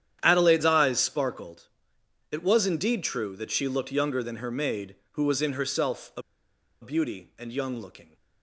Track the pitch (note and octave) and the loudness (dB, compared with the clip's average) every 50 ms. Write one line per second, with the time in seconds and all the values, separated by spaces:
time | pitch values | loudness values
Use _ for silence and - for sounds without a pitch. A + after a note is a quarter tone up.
0 | _ _ _ _ - D#3+ F3+ F3+ F3 E3+ E3 D#3 C#3 D#3+ D#3+ D#3 D3 C3+ B2+ - | _ _ _ _ 4 4 6 6 8 6 6 6 6 4 6 6 4 4 2 0
1 | - - - D3+ C3+ B2+ A#2 - G2+ F2 E2+ - - _ _ _ _ _ _ _ | -2 -2 -2 -2 -2 -2 -4 -8 -14 -14 -14 -18 -20 _ _ _ _ _ _ _
2 | _ _ _ _ _ _ - D#3+ F3 F3+ G#3+ A#3 F3+ G3 F3 D3+ D#3+ A3+ B3 G3+ | _ _ _ _ _ _ -10 -2 2 4 4 4 4 2 0 0 2 0 0 0
3 | - - - B2+ A2 G2+ F#2+ F#2+ A2 A2 - - C#3 C3+ C3 C3+ B2+ - C3+ C#3 | -2 -4 -4 -4 -4 -4 -6 -8 -8 -4 -2 -2 -2 0 0 -2 -2 0 0 0
4 | D3 D3 B2+ B2+ A#2 A#2 A2+ A2 B2 B2 A#2+ C3+ D3+ C#3 A#2 G#2 G2 F#2 G2 _ | 0 2 0 -2 -2 -4 -6 -6 -6 -6 -4 -2 -2 -2 -2 -4 -6 -10 -14 _
5 | _ _ _ D3+ D3 C#3+ C#3+ B2+ D3+ D3 C3 C3+ C#3 C3 - D#3+ D3+ C3+ A#2+ - | _ _ _ -2 0 0 2 0 0 -2 -2 -4 -4 -4 -2 -2 0 -2 -2 -6
6 | - - _ - - _ _ _ _ _ _ _ _ _ _ _ A#2+ B2+ C#3+ D#3+ | -10 -14 _ -14 -14 _ _ _ _ _ _ _ _ _ _ _ -12 -4 -2 -2
7 | D#3 B2+ G#2 F#2 F2 _ _ - A#2+ A#2 A#2 C3+ C3+ C3 B2+ A#2 G#2 F2+ _ - | -2 -2 -4 -8 -12 _ _ -14 -12 -6 -4 -4 -4 -4 -6 -8 -10 -12 _ -20
8 | - E2 _ _ _ _ _ _ | -20 _ _ _ _ _ _ _